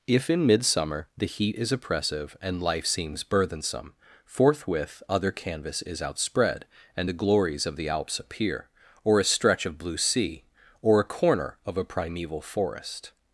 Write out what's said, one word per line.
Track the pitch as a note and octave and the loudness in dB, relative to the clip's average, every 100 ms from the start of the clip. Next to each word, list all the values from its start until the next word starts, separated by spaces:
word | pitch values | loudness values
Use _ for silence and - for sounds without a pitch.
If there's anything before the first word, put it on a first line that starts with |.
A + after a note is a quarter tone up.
| - | 2
If | B2+ - | 2 2
in | E3+ | 2
midsummer | D3 A2 B2 - D#2 D2+ - - | 6 6 4 0 -2 -6 -8 -8
the | |
heat | G2+ - G#2 - | -8 -2 -2 -2
is | A#2 | -4
oppressive | - - D#2+ - D2+ C#2+ - | -4 -2 -2 -2 -6 -8 -8
and | F#2 F2+ | -6 -2
life | F2 E2 | -2 -2
seems | - - D#2+ D2+ | -2 -4 -4 -8
burthensome, | - G2+ F2+ D#2+ - B1 D2 _ _ - | 0 2 2 -2 -6 -8 -12 _ _ -20
forthwith | _ - C3 D3+ - E2 D2 - - | _ 4 4 4 -2 -2 -2 -10 -2
other | F#2+ F#2+ | 0 0
canvas | - F#2+ D#2+ D2+ - | -4 -8 -8 -8 -8
is | - D#2+ | -8 -6
outspread, | D2 - - C3 G#2+ - - _ _ | -6 -6 -2 2 0 -2 -12 _ _
and | - F2+ | -4 -4
the | |
glories | E2+ G2+ G#2 F2+ D2 | 0 4 4 4 0
of | E2+ | -4
the | D2 D#2 | -4 -4
Alps | D#2 D2 - | -4 -4 -8
appear, | - - G#2+ C2 - _ - _ | -10 -4 -4 -4 -10 _ -20 _
or | A2 G#2 | 4 4
a | |
stretch | F#2 - A2 F#2 | 4 4 4 2
of | F#2+ D2+ | -2 -6
blue | E2+ D#2+ | -6 -2
sea, | - C3 F2+ - _ _ _ _ | 0 0 -2 -6 _ _ _ _
or | A2+ G#2+ | 4 4
a | |
corner | - - F3 A2 C2 - | 4 2 2 2 -2 -8
of | - F2+ | -6 -4
a | |
primeval | - - E2 E2+ E2 D#2 | -4 -4 -4 -6 -6 -8
forest. | - - F#2 G#1+ - - - _ _ | -6 -4 -4 -4 -12 -14 -16 _ _